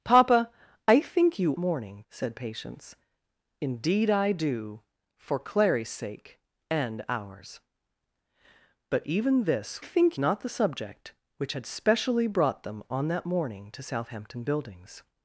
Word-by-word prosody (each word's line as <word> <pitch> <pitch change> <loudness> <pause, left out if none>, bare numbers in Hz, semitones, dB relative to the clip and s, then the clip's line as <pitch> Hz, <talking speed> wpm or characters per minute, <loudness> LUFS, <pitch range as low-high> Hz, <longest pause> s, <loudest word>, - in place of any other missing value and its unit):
"Papa, 240 -1 +7 0.4
I 220 +4 +10
think 345 +2 +3
you 165 -8 +1
morning," 125 - -4
said 120 -3 -6
Patience. 110 - -10 0.7
"Indeed 165 - +1
I 200 0 +3
do, 115 - -3 0.3
for - - -4
Clary's 185 - +2
sake, - - -10 0.3
and 120 -9 -2
ours." 100 -6 -7 1.3
But - - 0
even 240 - +2
this - - -2
think 345 -1 +3
not 205 +2 +1
the 245 -1 -6
subject - - -3 0.2
which - - -4
had - - -7
specially 230 +2 +2
brought 170 -10 +1
them 105 0 -9
on 135 +4 -2
that 175 +1 -2
morning 130 - -4
to 135 - -12
Southampton 115 -2 -7
Buildings. 115 -11 -5
150 Hz, 130 wpm, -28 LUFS, -, 1.3 s, I